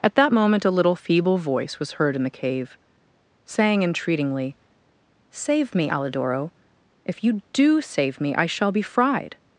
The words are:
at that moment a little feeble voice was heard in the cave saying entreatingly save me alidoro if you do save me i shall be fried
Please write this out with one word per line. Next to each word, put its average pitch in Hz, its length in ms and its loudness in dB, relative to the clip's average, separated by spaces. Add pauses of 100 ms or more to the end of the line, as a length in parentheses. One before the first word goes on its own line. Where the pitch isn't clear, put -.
at 220 120 0
that 277 180 4
moment 214 340 2
a 190 60 4
little 175 240 2
feeble 175 440 2
voice 139 420 -4
was - 140 -6
heard 143 220 0
in 135 80 -2
the 127 80 -2
cave 131 460 -6 (680)
saying 214 380 0
entreatingly 143 760 -2 (720)
save 294 440 -2
me 165 140 0
alidoro 139 640 -2 (540)
if - 180 -8
you 214 200 0 (100)
do 302 280 4
save 135 400 -2
me 143 140 0
i 170 120 2
shall 202 260 0
be 208 100 0
fried - 540 0 (220)